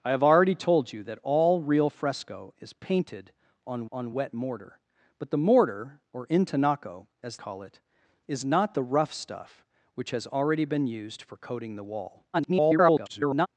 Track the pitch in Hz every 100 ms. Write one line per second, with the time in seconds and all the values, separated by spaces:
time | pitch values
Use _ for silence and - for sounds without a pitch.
0 | 123 131 143 165 185 185 - 170 127 110
1 | 104 110 139 147 165 180 147 147 147 -
2 | 143 135 - 95 98 _ 110 - - 185
3 | - 104 95 _ _ _ - 123 113 127
4 | 120 120 139 117 127 113 95 _ _ _
5 | _ _ 147 147 165 254 151 101 131 147
6 | _ 127 123 165 185 139 143 143 101 90
7 | - _ 120 - 107 98 95 _ _ _
8 | _ _ - 135 135 160 208 147 123 143
9 | 151 - - 95 92 - _ _ _ -
10 | 123 123 - 139 147 156 147 147 131 113
11 | 107 - - 104 - 120 113 104 101 107
12 | 92 - _ 170 147 180 156 160 170 156
13 | 104 - 143 139 175